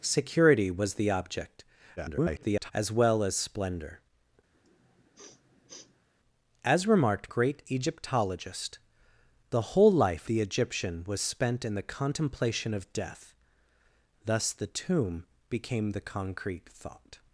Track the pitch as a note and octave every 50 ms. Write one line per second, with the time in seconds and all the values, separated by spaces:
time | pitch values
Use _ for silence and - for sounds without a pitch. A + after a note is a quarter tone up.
0 | - - - D3+ C3 - - D#3+ E3 D#3+ C#3+ A2+ G2+ F#2 F2+ F2+ G#2 G2 - -
1 | G#2 G2+ G2 F#2 F2 - - - - - _ - - _ _ _ - - - F2+
2 | D2+ - - - D#3 E3+ - - - A2 G2+ G2+ - - - G#2+ G#2+ G2 G#2+ A#2
3 | A#2+ A#2 A2+ A2 G#2 F#2+ F#2 - - - _ G#2+ G2 F#2 F2+ F2 D2+ C#2+ - -
4 | _ _ _ _ _ _ _ _ _ _ _ _ _ _ _ _ _ _ _ _
5 | _ _ _ - - - - _ _ _ _ _ _ _ - - - _ _ _
6 | _ _ _ _ _ _ _ _ _ _ _ _ - B2 C#3+ F3+ F#3 A3 A3 F#3+
7 | C#3 G#2+ G2+ - - - - A#2+ A#2+ C3+ D3 - _ - C3 C3 B2+ D#3+ - -
8 | - - C3+ A#2+ G#2+ F#2+ F#2 F2 - F#2 F2+ - - - - - _ _ _ _
9 | _ _ _ _ _ _ _ _ _ _ - A#2+ A2 - - F#3+ G#3 A3 F#3+ D3+
10 | A2+ F#2 E2+ D#2 - - A2+ A2+ G#2+ F#2+ - - A#2+ - - - - F#2+ E2+ E2+
11 | F2 G2 G2+ F#2+ - - - _ B2+ A#2+ A#2+ A#2+ - A2+ G#2 G2+ - - - -
12 | C#3 C#3 C#3+ - D#3 C#3 - - C3 A#2 A2 - - A2+ G#2+ G2+ F#2 _ _ A2
13 | F#2 - - - - - _ _ _ _ _ _ _ _ _ _ _ _ _ _
14 | _ _ _ _ _ A2 A2 A2 - - - - G#2+ F#2+ _ - - - F#3 E3
15 | A#2 F2+ E2+ E2 - _ _ _ _ _ B2+ A2+ - - B2+ A2 G#2+ G#2 G2+ G2+
16 | - - - G2+ F#2+ F#2+ F#2 - - G2+ F2+ E2+ _ - - - - - - -
17 | _ _ - - _ _